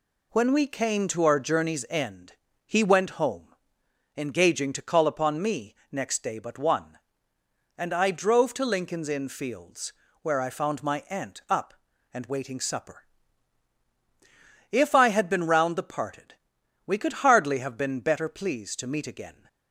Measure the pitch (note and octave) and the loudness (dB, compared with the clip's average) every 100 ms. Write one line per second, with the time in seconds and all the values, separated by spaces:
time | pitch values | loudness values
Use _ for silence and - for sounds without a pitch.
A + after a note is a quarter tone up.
0 | _ _ _ A3 B3 C#4+ C#4 - A3+ G#3 | _ _ _ 0 2 2 0 -2 -2 0
1 | G3 E3+ D#3+ C#3+ C3 D#3+ E3 D#3 - E3 | -2 2 4 4 2 0 0 -6 -4 -4
2 | A#2+ F#2+ F2+ _ _ _ _ G#3+ G3+ F#3+ | -4 -10 -20 _ _ _ _ 0 4 4
3 | F#3+ - D3 F2+ - _ _ _ _ _ | 2 -2 -4 -4 -16 _ _ _ _ _
4 | _ - D3 D#3+ F3+ D3+ C#3 C3+ - E3+ | _ -10 -4 4 4 4 -4 -6 0 2
5 | D#3 - D#3 D3+ G#3 E3+ G#2 _ _ C#3 | 2 2 -2 0 -4 -4 -8 _ _ -8
6 | B2+ - B2 A2 A#2 B2+ D3+ B2+ D#2+ _ | -6 -6 -6 -8 -12 -4 0 0 -2 _
7 | _ _ _ _ _ _ _ - E3+ E3+ | _ _ _ _ _ _ _ -10 -6 0
8 | G3 D#3 F3+ A#3+ B3+ - C4 F#3+ F3 E3+ | 0 0 4 4 4 0 -2 -2 -2 -6
9 | D3 C#3+ C3+ - C3+ G2+ F2 G#2 - _ | -4 -4 -4 -6 -8 -8 -16 -14 -14 _
10 | _ _ D#3+ C#3 B2+ - D3+ C#3+ D3 D3 | _ _ -2 -2 -2 -2 -4 -2 -2 -4
11 | - G3 A2+ - _ F3 - _ _ _ | -4 -8 -8 -14 _ -2 -2 _ _ _
12 | _ B2+ A#2 C#3 C3 C3 - B2+ - - | _ -12 -6 -6 -6 -8 -6 -6 -10 -20
13 | _ _ _ _ _ _ _ _ _ _ | _ _ _ _ _ _ _ _ _ _
14 | _ _ _ _ - _ _ A#3 D4 C4+ | _ _ _ _ -20 _ _ 2 4 6
15 | B3 G3+ F3+ F#3+ E3 D#3+ E3 E3+ - - | 6 4 0 -2 4 4 4 0 -6 -8
16 | G#2+ - - - _ _ _ _ - G#3 | -8 -10 -20 -20 _ _ _ _ -4 -2
17 | D#4+ - C#4 A#3 C#3+ C3+ C3 A2+ C#3 C3 | -2 2 6 6 6 -2 -4 -4 -2 0
18 | D#3 D3+ D#3+ - G3 B2 G2 - B2+ D3+ | 0 0 -2 -4 -6 -6 -8 -10 -6 -6
19 | C3 A2 F2+ - _ _ _ | -6 -12 -16 -16 _ _ _